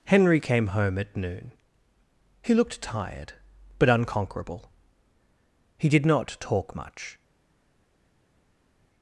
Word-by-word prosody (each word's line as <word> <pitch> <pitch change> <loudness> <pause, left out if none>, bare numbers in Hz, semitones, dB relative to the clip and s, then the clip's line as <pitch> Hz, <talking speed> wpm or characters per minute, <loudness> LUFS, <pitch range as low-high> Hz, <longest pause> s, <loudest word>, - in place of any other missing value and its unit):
Henry 185 -5 +6
came 120 -5 +1
home 100 -1 -1
at 100 +1 -6
noon. 90 -2 -8 0.9
He 235 - +3
looked 235 +1 +1
tired 110 -4 -8 0.5
but - - +7
unconquerable. 115 -4 -2 1.1
He 155 - +2
did 155 0 +4
not 155 -3 +1
talk - - -4
much. - - -12
120 Hz, 100 wpm, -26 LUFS, 100-160 Hz, 1.1 s, but